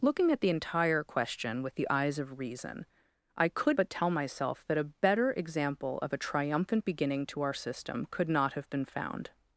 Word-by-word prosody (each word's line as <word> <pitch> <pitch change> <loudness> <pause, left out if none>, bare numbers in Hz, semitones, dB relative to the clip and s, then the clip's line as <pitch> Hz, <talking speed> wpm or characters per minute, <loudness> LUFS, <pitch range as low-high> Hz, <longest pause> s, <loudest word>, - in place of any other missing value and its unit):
Looking 325 +5 +5
at 285 - +1
the 195 - +5
entire 165 -1 +2
question 120 -2 -2
with 130 0 -6
the - - -1
eyes 140 +1 +2
of 135 -2 -6
reason, 125 -1 -8 0.5
I 165 0 +5
could 300 - +2
but 195 - +2
tell 175 0 +1
myself 140 -4 -2
that 155 - +1
a 150 - +2
better 200 - +3
example 145 - -2
of - - -3
a 140 - 0
triumphant 150 +10 0
beginning 140 -6 -1
to 145 - -5
our 140 -1 0
system 120 0 -5
could 180 -2 -1
not 140 -4 +3
have 145 -1 -7
been 135 -1 -2
found. - - -6
150 Hz, 195 wpm, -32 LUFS, 140-175 Hz, 0.5 s, Looking